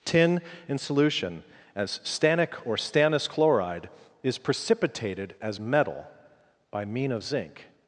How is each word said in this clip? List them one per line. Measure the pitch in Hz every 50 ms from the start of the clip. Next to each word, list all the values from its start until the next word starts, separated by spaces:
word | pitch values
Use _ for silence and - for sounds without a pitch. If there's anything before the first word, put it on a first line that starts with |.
| _
Tin | - - 165 165 170 175 175 175 - - - -
in | - 143
solution | 135 - - 143 143 147 151 143 - - 87 85 80 - - - - - - _
as | 101 101 92 - - -
stannic | - - - - 156 165 170 170 - - - -
or | 120 107
stannous | 101 - - - 151 147 156 156 143 -
chloride | - - 151 156 156 139 107 90 87 87 85 80 - - - - - _ _
is | - 131 120 -
precipitated | - - 131 - - - 233 233 196 143 - - 120 101 92 95 98 92 - _
as | - 110 101 101
metal | 107 113 135 151 139 - 71 65 - - - - - - _ _ _ _ _ _ _ _
by | - 104 104
mean | 101 110 123 135 135
of | 123 107
zinc. | 92 - 147 131 90 76 - - - - _ _ _